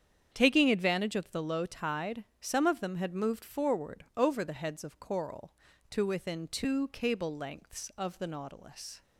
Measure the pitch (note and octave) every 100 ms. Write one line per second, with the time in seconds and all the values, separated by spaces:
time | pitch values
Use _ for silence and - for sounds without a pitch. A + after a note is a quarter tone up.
0 | _ _ _ - C4 D#4 C#4 G#3 F3+ F3+
1 | G#3 G#3 - E3 D#3 D#3+ F3 - D#3+ D3+
2 | F3+ A#3 - _ - C4 D#4+ C#4 F#3 F3+
3 | F#3 F#3 G#3+ A3+ - - D4 G#3 D3 -
4 | - - C#4 C4 E3 C#3 D#3+ D#3 D3+ -
5 | - F#3+ D3+ - - _ - _ _ -
6 | G3+ F#3 - E3 E3 - C4+ C4+ C#4 -
7 | A#3+ A3 E3+ D3 C#3+ D3+ - - - -
8 | F#3+ F3+ F3 D3+ C#3 - - - - -
9 | _